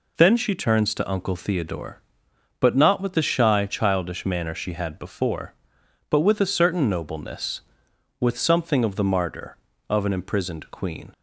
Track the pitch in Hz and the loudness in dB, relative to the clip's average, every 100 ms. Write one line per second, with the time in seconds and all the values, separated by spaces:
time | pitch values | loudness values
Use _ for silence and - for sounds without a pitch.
0 | _ - 175 226 - 190 - 110 107 - | _ 4 4 4 0 -2 2 2 2 -2
1 | - 95 - 90 - 92 82 82 - - | -2 -2 -2 -4 -2 -2 -2 -8 -10 -14
2 | _ _ _ _ _ _ 127 120 160 196 | _ _ _ _ _ _ 2 6 4 4
3 | 190 165 151 - 113 104 101 - 104 95 | -2 -2 -2 2 4 4 0 0 0 0
4 | 87 87 98 90 82 82 - 85 82 78 | -2 -4 -4 -2 -4 -6 -8 -6 -6 -6
5 | - - 127 85 82 _ _ _ _ _ | -14 -4 -2 -2 -8 _ _ _ _ _
6 | _ 151 180 208 196 - 175 175 123 87 | _ 2 2 2 0 2 2 2 0 0
7 | 78 78 - - - - _ _ _ _ | -4 -8 -8 -8 -8 -10 _ _ _ _
8 | _ _ 120 - - 170 165 135 113 98 | _ _ -2 0 2 2 2 0 2 0
9 | 98 92 85 - - - _ _ _ 107 | 0 2 -2 -6 -14 -18 _ _ _ 0
10 | 101 95 - 104 90 82 - - 92 78 | 0 -2 -2 -2 -2 -8 -10 -6 -6 -6
11 | 78 _ | -12 _